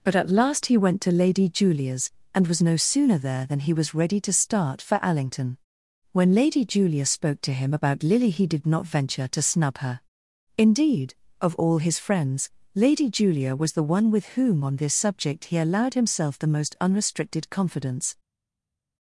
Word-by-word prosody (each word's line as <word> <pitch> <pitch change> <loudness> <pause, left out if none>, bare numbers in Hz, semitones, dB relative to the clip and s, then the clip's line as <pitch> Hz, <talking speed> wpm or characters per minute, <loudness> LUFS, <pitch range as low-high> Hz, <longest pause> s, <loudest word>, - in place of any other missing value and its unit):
But 190 0 +1
at 180 0 +1
last 250 +9 +3
he 245 - +4
went 195 -3 +2
to 180 - 0
Lady 185 +2 +3
Julia's, 145 -9 0 0.2
and 190 -2 +3
was 175 +1 0
no 165 -1 +4
sooner 240 - +3
there 130 -1 -4
than 145 +1 -3
he 160 +5 -1
was 160 -1 -2
ready 170 +6 0
to 195 +1 -3
start 175 - +1
for 210 - -1
Allington. 130 -5 -3 0.5
When 185 -1 +4
Lady 280 +4 +3
Julia 175 -10 0
spoke 145 +1 0
to 145 - -2
him 135 +2 -3
about 145 -1 -1
Lily, 225 +7 +3
he 190 +2 0
did 160 -3 -4
not 160 +3 0
venture 140 -4 -3
to 140 +4 -4
snub 145 -2 +1
her. 125 -3 -7 0.6
Indeed, 220 - +3 0.3
of 175 -3 -1
all 165 -1 +1
his 165 +1 0
friends, 140 -9 -2 0.2
Lady 270 +7 +3
Julia 160 -11 0
was 155 +2 -2
the 160 -3 -1
one 205 +7 +2
with 215 -2 -1
whom 235 - 0
on 135 0 -3
this 145 0 -1
subject 170 -7 -1
he 170 - -3
allowed 200 +11 0
himself 195 - -1
the 160 - -3
most 150 -1 -1
unrestricted 180 -5 -1
confidence. 150 -9 -4
165 Hz, 180 wpm, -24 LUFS, 145-200 Hz, 0.6 s, he